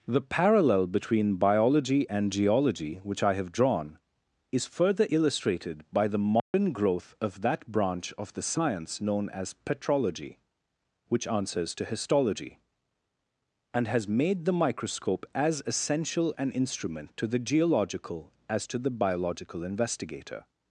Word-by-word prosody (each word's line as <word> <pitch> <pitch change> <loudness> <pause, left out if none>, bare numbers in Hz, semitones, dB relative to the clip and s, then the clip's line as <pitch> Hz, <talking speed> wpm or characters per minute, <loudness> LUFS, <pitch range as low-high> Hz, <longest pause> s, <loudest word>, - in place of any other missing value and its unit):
The 135 +5 +2
parallel 170 - +5
between 105 +2 +1
Biology 125 +9 +4
and 100 -1 -1
Geology, 100 - +2
which 100 -1 -5
I 100 -2 +4
have 95 -2 -5
drawn, 85 - +1 0.5
is 130 -1 0
further 200 +5 +3
illustrated 90 - 0
by 105 +1 +3
the 105 +1 -2
modern 115 - +2
growth 100 - -1
of - - -4
that - - -1
branch 95 -5 -1
of - - -9
the - - -7
science 145 - -1
known 105 -1 -1
as 95 +1 -7
Petrology, 145 - -2 0.7
which 120 0 -1
answers 95 -6 -2
to - - -5
Histology, - - 0 1.2
and 120 -1 +1
has 115 -2 0
made 160 - +1
the 185 -2 +2
microscope 115 - -1
as 150 +1 +1
essential 160 +1 0
an 135 0 -2
instrument 80 - -4
to 115 - -2
the 125 +2 0
geological 115 - 0 0.2
as - - -1
to 125 - -4
the 140 +2 -1
biological 90 -5 -2
investigator. 100 +6 -5
110 Hz, 135 wpm, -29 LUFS, 95-140 Hz, 1.2 s, parallel